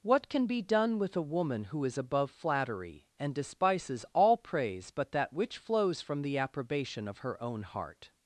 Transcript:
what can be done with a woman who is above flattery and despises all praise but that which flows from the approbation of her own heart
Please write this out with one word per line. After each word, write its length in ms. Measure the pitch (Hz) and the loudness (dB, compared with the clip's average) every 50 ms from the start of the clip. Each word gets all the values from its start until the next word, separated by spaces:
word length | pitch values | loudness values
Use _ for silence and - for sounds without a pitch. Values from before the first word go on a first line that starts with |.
| - | 6
what 260 | 202 254 277 - _ | 6 4 4 4 _
can 180 | - 277 254 | 0 0 2
be 160 | 202 247 240 190 | 2 0 -4 0
done 340 | - 220 214 220 233 226 | 2 4 4 4 2 2
with 180 | 208 202 185 - | 0 -2 0 0
a 60 | 185 | -2
woman 440 | 160 143 156 175 175 147 127 107 107 | -2 0 0 0 0 2 0 -2 -4
who 200 | 95 - 151 139 | -4 -2 -2 -2
is 100 | 131 117 | 0 0
above 360 | 143 127 123 139 139 139 135 | -2 -4 0 0 0 0 0
flattery 760 | - - - 160 143 139 135 123 110 92 90 85 78 73 _ _ _ _ | -4 -4 -2 0 0 0 0 -2 -4 -6 -8 -10 -12 -16 _ _ _ _
and 160 | 143 143 131 | -4 -2 -2
despises 680 | 143 135 - - _ 185 185 190 175 - - 131 113 - - _ | -4 -6 -6 -2 _ 2 2 2 2 -2 -6 -6 -6 -6 -2 _
all 220 | 160 196 220 233 | 6 6 6 6
praise 540 | 233 - - - 156 127 107 95 92 92 - | 4 2 -2 0 0 0 0 -2 -6 -10 -8
but 220 | _ - 135 - | _ -4 -4 0
that 200 | - 147 139 - | 0 -2 -2 0
which 280 | - 156 202 - - - | -2 -4 -4 -4 -4 -14
flows 420 | - - 220 220 208 185 160 - | -4 0 2 2 2 2 0 -2
from 220 | - - 147 143 143 | -4 -4 -4 -2 -2
the 160 | 143 139 135 | -2 0 0
approbation 680 | 135 131 - 143 127 120 147 143 135 - - 120 107 | -2 -2 -2 -6 -4 -2 -2 -2 -2 -4 -6 -6 -6
of 120 | 101 101 - | -6 -8 -6
her 200 | - 127 113 - | -6 -6 -6 -4
own 220 | 120 120 117 110 | -6 -6 -4 -6
heart 480 | 104 90 - 104 85 73 87 _ - - _ _ _ | -8 -6 -6 -6 -6 -6 -10 _ -20 -20 _ _ _